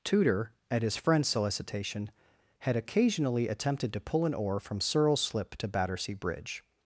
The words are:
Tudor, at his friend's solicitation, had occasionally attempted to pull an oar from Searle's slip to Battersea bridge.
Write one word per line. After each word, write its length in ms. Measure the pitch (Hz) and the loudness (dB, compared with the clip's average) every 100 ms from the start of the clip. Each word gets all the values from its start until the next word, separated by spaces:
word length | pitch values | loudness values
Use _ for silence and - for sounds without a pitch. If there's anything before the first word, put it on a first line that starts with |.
Tudor, 500 | - 202 160 95 113 _ _ | 2 4 4 2 -2 _ _
at 120 | 120 | -2
his 160 | 110 - | 0 0
friend's 300 | - 160 143 | 2 4 2
solicitation, 840 | 113 104 - 101 104 98 104 104 _ _ _ _ _ | 0 0 -2 -6 -6 -6 -6 -8 _ _ _ _ _
had 160 | - | -2
occasionally 720 | 117 - 208 240 208 139 120 117 | -2 0 2 2 2 0 0 0
attempted 440 | 107 143 - 117 | 0 -2 0 -2
to 60 | 104 | -4
pull 260 | - 160 | -2 0
an 80 | 165 | 0
oar 260 | 139 101 101 | 0 -2 -2
from 200 | - 104 | -4 -4
Searle's 420 | - 151 151 143 | 0 4 4 4
slip 340 | - 110 92 - | 0 -2 -6 -6
to 100 | 104 | -2
Battersea 460 | 101 92 92 - | 0 0 -2 -6
bridge. 500 | 98 90 - - - _ _ | -4 -4 -4 -8 -12 _ _